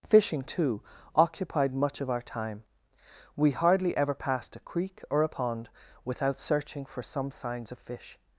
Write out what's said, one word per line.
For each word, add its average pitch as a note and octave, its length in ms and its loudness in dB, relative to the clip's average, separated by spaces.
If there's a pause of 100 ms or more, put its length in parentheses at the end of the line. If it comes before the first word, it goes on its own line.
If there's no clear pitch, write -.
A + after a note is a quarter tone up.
Fishing, G3+ 360 6
too, C3 400 0 (320)
occupied D3 640 2
much C#3 260 0
of C3 80 -2
our A#2+ 140 -2
time. A2 400 -6 (720)
We D3 160 4
hardly F3+ 440 2
ever C#3+ 200 0
passed - 400 -4
a A2+ 40 -12
creek - 520 -6
or D3 100 2
a D#3 80 2
pond A#2 420 -4 (360)
without C3+ 340 -2
searching D3 460 -2
for - 180 -10
some C#3 280 -4
signs A#2+ 400 -6
of - 80 -12
fish. - 380 -12 (200)